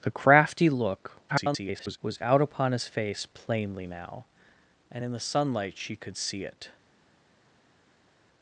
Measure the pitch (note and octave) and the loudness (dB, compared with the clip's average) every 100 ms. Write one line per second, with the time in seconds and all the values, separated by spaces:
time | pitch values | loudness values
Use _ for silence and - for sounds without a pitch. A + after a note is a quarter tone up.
0 | - - C3+ D3 D3 - E3 C3 A2 F#2+ | -4 2 8 8 8 2 2 4 -2 -2
1 | - - _ D3 - C#3+ G2 G2 - F#2 | -10 -20 _ -2 0 -4 -6 -6 -6 -6
2 | A2 G2+ A#2 C#3 D3 - C3 B2 - - | -6 -4 2 4 4 0 0 0 -2 -4
3 | G#2+ G2 - - - A2+ G#2 F#2+ F2+ F2 | -4 -6 -10 -14 -4 -2 -2 -6 -10 -12
4 | F2 G#2 - _ _ _ _ _ _ A#2+ | -12 -14 -18 _ _ _ _ _ _ -8
5 | B2 A#2+ - D3 D3 A#2 G2 - - G#2+ | -6 -6 -2 0 0 -2 -4 -8 -12 -10
6 | - F#2 - G2 E2 - - - _ _ | -10 -8 -8 -6 -10 -12 -20 -20 _ _
7 | _ _ _ _ _ _ _ _ _ _ | _ _ _ _ _ _ _ _ _ _
8 | _ _ _ _ | _ _ _ _